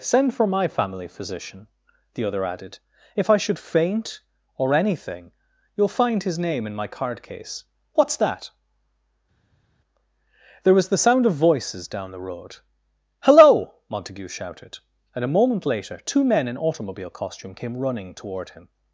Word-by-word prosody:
"Send 260 0 +2
for 235 -4 +1
my 190 -2 0
family 95 - -4
physician," 95 +3 -11 0.5
the - - -4
other - - -3
added. - - -8 0.4
"If 200 -1 -2
I 215 - +7
should 205 0 -2
faint, 210 - -2 0.4
or 130 +1 0
anything, 150 - -2 0.4
you'll 205 -1 +1
find 235 -6 +1
his 180 -4 -4
name 165 -9 -3
in 105 - -8
my 105 0 -6
card - - -7
case. - - -12 0.3
What's - - +2
that?" - - -2 2.1
There 190 - +7
was 190 -1 +4
the 195 -1 +2
sound 240 0 +5
of 220 - +3
voices 145 - 0
down 95 -2 -9
the 90 - -12
road. 90 -2 -12 0.6
"Hello!" 300 +2 +8
Montague 95 -3 -9
shouted; - - -12 0.3
and 125 -1 -4
a 135 - -3
moment 230 -2 +3
later - - -4
two 280 -1 0
men 220 - +2
in 120 +1 -6
automobile 100 - -5
costume 95 - -10
came 120 +5 -9
running 120 -8 -5
toward 95 -3 -10
him. - - -23
160 Hz, 155 wpm, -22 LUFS, -, 2.1 s, Hello